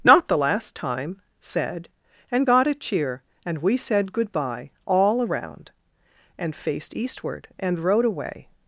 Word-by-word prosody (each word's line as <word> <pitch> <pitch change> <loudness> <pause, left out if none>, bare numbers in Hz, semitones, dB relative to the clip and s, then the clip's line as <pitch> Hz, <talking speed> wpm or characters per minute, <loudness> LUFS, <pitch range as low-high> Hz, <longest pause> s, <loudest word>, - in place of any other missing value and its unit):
"Not 345 - +10
the - - +3
last 150 +10 +1
time," 140 +9 -5 0.2
said, - - -4 0.4
and 260 +2 +2
got 255 +1 +6
a 295 - +2
cheer, 145 - -2 0.2
and 170 -3 -3
we 190 - +3
said 205 -6 0
good 230 -2 -1
bye 130 -4 -4
all 200 +6 +4
around, 235 - -5 0.7
and 165 -4 -4
faced 145 +1 -5
eastward 255 +2 -5
and 180 -3 -1
rode 200 +8 +3
away. 230 - -4
190 Hz, 150 wpm, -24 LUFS, 150-235 Hz, 0.7 s, Not